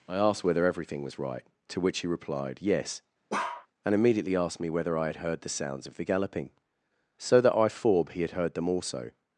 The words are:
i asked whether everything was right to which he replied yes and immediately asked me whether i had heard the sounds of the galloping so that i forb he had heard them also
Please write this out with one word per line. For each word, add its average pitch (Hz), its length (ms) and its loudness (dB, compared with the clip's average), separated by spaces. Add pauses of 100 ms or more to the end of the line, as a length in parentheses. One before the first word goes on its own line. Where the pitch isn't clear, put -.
i 90 80 -8
asked 104 280 2
whether 85 220 4
everything 82 360 -2
was 67 180 -10
right 65 240 -6 (240)
to - 120 -6
which 90 200 0
he - 80 -4
replied 69 520 -4
yes 87 440 -2 (800)
and 104 80 0
immediately 104 440 2
asked 87 240 -2
me 85 100 -4
whether 82 260 -2
i 80 120 0
had 78 80 -6
heard 82 260 -4
the - 80 -10
sounds 69 380 -6
of - 80 -18
the 87 80 -8
galloping 95 480 -2 (680)
so - 220 6
that 120 160 6
i 110 120 6
forb 92 420 2
he 87 120 -4
had 85 160 -2
heard 85 160 0
them 85 140 -2
also 76 420 -4 (280)